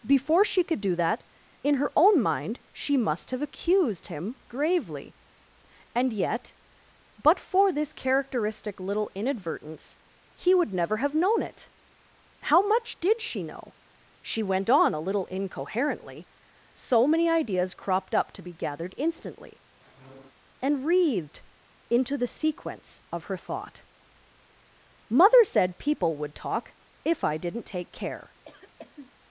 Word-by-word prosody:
Before 295 +7 +4
she 375 -3 +2
could 325 -9 -2
do 190 -4 0
that, 170 +7 0 0.4
in 290 0 +3
her 280 +1 -1
own 365 -1 +7
mind 225 +2 -2
she 285 -1 0
must 175 -7 0
have 255 +1 -3
accused 295 - 0
him 180 - -6
gravely. 270 - -2 0.8
And 250 +1 +1
yet, 220 +3 -2 0.7
but - - +6
for 390 +1 +3
this 300 -2 -2
characteristic 245 -6 -1
little 200 +3 -2
inadvertence, 190 - -4 0.4
he 370 +1 +3
would 350 - +2
never 185 +4 0
have 285 +5 -1
known 375 +8 +3
it. - - -7 0.7
How 350 +7 +5
much 460 +2 0
did 435 +6 +2
she 460 - -1
know? - - -12 0.5
She 225 - -1
went 195 0 -1
on 275 - +5
a 155 - -4
little 195 +3 -2
incoherently; 195 +8 -4 0.5
so 240 -1 +3
many 330 +3 +3
ideas 190 - +1
cropped 190 0 -2
up - - +1
to - - -10
be 180 - -11
gathered 165 +3 -6
instantly, 325 +3 -4 1.0
and 275 0 0
wreathed 305 - +1 0.5
into 255 +4 +2
the 245 -2 -1
sequence 310 +4 -2
of - - -6
her - - -3
thought. - - -9 1.2
"Mother 410 - +8
said 180 - +2
people 180 - 0
would 150 0 -6
talk - - -5 0.3
if 330 -1 0
I 150 - +1
didn't 175 +8 -6
take 180 -3 -6
care. - - -8
250 Hz, 135 wpm, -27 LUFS, 190-315 Hz, 1.2 s, Mother